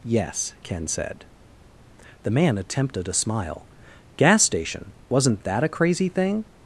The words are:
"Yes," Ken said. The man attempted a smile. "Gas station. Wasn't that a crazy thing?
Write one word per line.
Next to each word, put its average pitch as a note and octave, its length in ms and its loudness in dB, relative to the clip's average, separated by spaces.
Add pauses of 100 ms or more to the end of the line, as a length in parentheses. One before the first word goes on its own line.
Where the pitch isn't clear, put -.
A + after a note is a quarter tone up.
"Yes," A2 500 -2 (100)
Ken E2 240 -6
said. - 380 -8 (960)
The G2+ 80 -2
man C3+ 260 2
attempted G2 500 -4
a F#2 60 -6
smile. G#2 540 -4 (500)
"Gas G3 260 6
station. - 500 -4 (160)
Wasn't B2+ 340 2
that G2+ 200 0
a D#3+ 60 0
crazy F3 400 0
thing? G3 360 -2 (200)